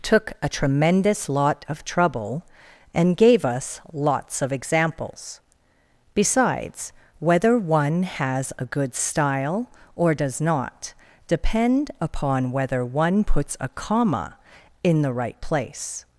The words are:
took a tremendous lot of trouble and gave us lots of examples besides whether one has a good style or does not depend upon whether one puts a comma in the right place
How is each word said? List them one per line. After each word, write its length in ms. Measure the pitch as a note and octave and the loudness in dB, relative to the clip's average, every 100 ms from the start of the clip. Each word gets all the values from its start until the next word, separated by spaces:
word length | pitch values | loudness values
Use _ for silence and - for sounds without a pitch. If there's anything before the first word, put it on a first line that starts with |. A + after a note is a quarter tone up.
took 320 | - A3 - - | 4 2 2 -8
a 80 | - | -6
tremendous 800 | - C#3 C#3 D#3 F#3+ G3 G#3 - | -2 0 2 4 4 2 -2 -2
lot 360 | C#3 C#3+ - - | 0 0 -2 -8
of 140 | D3 | -10
trouble 640 | - - F3 B2 G#2 C#3 _ - - - _ | -4 0 0 0 -6 -8 _ -20 -20 -20 _
and 240 | - F3 F3 | 0 2 6
gave 280 | A3+ A#3 | 6 6
us 340 | C3+ B2 - - - | 2 -2 -6 -12 -12
lots 480 | D3+ D3 B2+ - - | -2 0 0 -4 -6
of 100 | C3+ | -4
examples 880 | C3+ - D#3+ D#3+ - A2+ - - - _ _ _ _ _ _ _ | -4 -2 0 0 -4 -12 -12 -18 -18 _ _ _ _ _ _ _
besides 800 | - G3+ C4 A3+ C3 - - - - _ _ | 0 2 2 2 0 -8 -12 -14 -16 _ _
whether 380 | D#3 F3 A3+ A#3+ | 2 4 4 2
one 460 | E3+ D#3 C#3+ E3+ | 2 2 2 0
has 480 | F#3 - C3 C3 C3 - | -2 -2 -2 -2 -4 -8
a 80 | |
good 300 | B2 C#3+ C3+ | -6 -2 -4
style 760 | - - - C#3+ C3+ C#3 G3 B3 - - | -2 -4 0 0 0 -2 -4 -6 -14 -20
or 180 | - E3+ | -2 0
does 280 | D3+ C#3+ - | 2 -2 -2
not 520 | D#3 D3+ A#2 _ - - - _ - | 0 0 -2 _ -18 -18 -20 _ -4
depend 640 | E3 - A3 A#3+ C4 D4 - | 2 2 2 2 2 0 -6
upon 500 | D#3+ - C#3+ C3 B2+ | -6 -2 -2 0 0
whether 340 | C3 C3 B2+ | -2 -2 -2
one 380 | B2 C3+ E3 G3+ | -2 -2 2 2
puts 320 | G#3 D3 C#3+ - | 4 2 2 -6
a 80 | C3 | -8
comma 680 | - - A3 A3+ A#2 D#2 - _ - _ _ | -8 -2 0 0 -2 -6 -12 _ -20 _ _
in 180 | F3+ D#3 | 2 2
the 120 | C#3+ | 2
right 280 | B2 A#2+ - | -2 -6 -6
place 680 | - D#3 A2 - - - - | -4 -2 -4 -10 -12 -12 -16